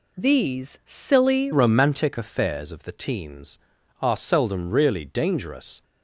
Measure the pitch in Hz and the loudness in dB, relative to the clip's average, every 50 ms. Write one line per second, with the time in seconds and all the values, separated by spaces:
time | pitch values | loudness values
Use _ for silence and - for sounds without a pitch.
0 | _ _ _ 185 196 269 294 277 202 139 127 131 131 - - - _ - - - | _ _ _ -2 2 2 2 4 2 0 -2 -6 -8 -10 -14 -18 _ -10 -10 -8
1 | - - 285 254 254 262 262 262 269 277 208 139 123 113 110 120 135 147 139 - | 0 4 4 4 6 4 2 0 0 0 4 4 4 6 6 6 4 4 2 0
2 | 156 143 - - 107 - - - 110 87 73 71 73 80 82 78 - - - - | -2 -2 -2 -4 -10 -6 -2 -2 -2 0 -2 -4 -8 -10 -12 -10 -12 -14 -12 -8
3 | - - 127 101 80 73 71 71 - - - _ _ _ _ _ _ _ _ _ | -6 -6 -4 -6 -6 -10 -12 -12 -10 -12 -12 _ _ _ _ _ _ _ _ _
4 | - 123 110 - - - 180 156 127 104 98 90 87 87 101 139 151 139 107 85 | -2 -2 -2 -2 0 0 2 2 2 0 -2 -2 -2 0 2 2 2 2 0 -2
5 | 76 71 _ 117 139 190 190 135 87 78 71 65 - - - - _ _ _ _ | -6 -6 _ -2 -2 0 -2 -2 -4 -8 -12 -12 -14 -14 -16 -16 _ _ _ _